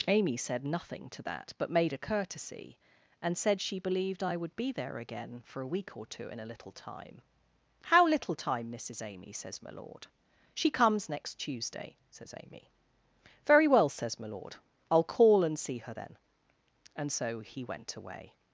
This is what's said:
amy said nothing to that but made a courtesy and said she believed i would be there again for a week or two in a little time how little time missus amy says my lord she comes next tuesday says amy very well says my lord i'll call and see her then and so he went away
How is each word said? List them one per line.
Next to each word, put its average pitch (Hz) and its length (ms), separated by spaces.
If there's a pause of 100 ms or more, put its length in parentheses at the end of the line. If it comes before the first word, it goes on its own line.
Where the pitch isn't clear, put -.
amy 190 280
said 127 300
nothing 147 460
to - 100
that - 360
but - 120
made 170 240
a 135 40
courtesy - 800 (440)
and 175 160
said 208 240
she - 180
believed 190 440
i 175 120
would 170 200
be 254 160
there 135 260
again 120 480
for - 160
a 131 60
week 185 280
or 113 100
two 110 240
in 117 100
a 110 60
little 113 260
time - 500 (640)
how 349 220
little 302 260
time 120 380
missus 117 300
amy 101 300
says 101 300
my - 80
lord - 380 (480)
she - 160
comes 214 360
next - 280
tuesday - 640 (120)
says - 240 (100)
amy - 280 (720)
very 302 220
well 220 220
says - 300
my 110 60
lord 104 300 (340)
i'll 165 140
call 208 400
and 160 160
see 127 180
her 113 160
then 110 260 (800)
and 147 160
so 117 300
he 123 240
went - 320
away 92 380 (180)